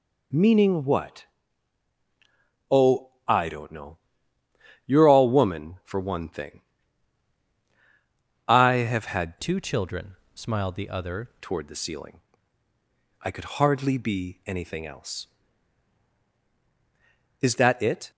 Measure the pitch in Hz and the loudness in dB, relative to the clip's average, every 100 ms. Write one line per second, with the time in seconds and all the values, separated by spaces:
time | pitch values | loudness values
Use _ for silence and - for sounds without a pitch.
0 | _ _ _ 143 214 214 202 175 135 113 | _ _ _ 2 4 6 4 2 0 0
1 | 71 - _ _ _ _ _ _ _ _ | -2 -18 _ _ _ _ _ _ _ _
2 | _ _ _ _ _ _ _ 135 131 127 | _ _ _ _ _ _ _ 4 4 2
3 | - _ - 110 82 76 73 80 73 80 | -4 _ -2 0 0 -8 -14 -14 -16 -20
4 | _ _ _ _ _ _ - _ - 139 | _ _ _ _ _ _ -20 _ 0 6
5 | 156 135 127 135 107 82 78 90 _ 98 | 8 8 6 4 2 -2 -12 -18 _ -6
6 | 95 87 82 - 71 - _ _ _ _ | -4 -6 -6 -10 -14 -16 _ _ _ _
7 | _ _ _ _ _ _ _ _ _ _ | _ _ _ _ _ _ _ _ _ _
8 | _ _ _ _ - 120 127 127 113 117 | _ _ _ _ 2 6 6 2 -2 -4
9 | - 95 85 - - 190 - 127 90 90 | -4 -6 -6 -8 -6 -6 -4 -6 -4 -8
10 | 92 92 _ - - 107 95 90 98 95 | -12 -20 _ -16 -6 -4 -4 -6 -8 -8
11 | 87 92 120 _ - 87 73 76 - 76 | -8 -10 -12 _ -8 -8 -8 -12 -10 -10
12 | - _ _ _ _ _ _ _ _ _ | -14 _ _ _ _ _ _ _ _ _
13 | _ _ - - - - 143 135 135 131 | _ _ -10 -10 -14 0 0 2 -2 -4
14 | 110 98 90 - - 92 85 80 78 67 | -4 -6 -6 -12 -10 -8 -8 -10 -12 -16
15 | - - - _ _ _ _ _ _ _ | -16 -16 -16 _ _ _ _ _ _ _
16 | _ _ _ _ _ _ _ _ _ _ | _ _ _ _ _ _ _ _ _ _
17 | _ _ _ _ 127 - 123 - 107 160 | _ _ _ _ -4 2 2 2 -2 -4
18 | - | -12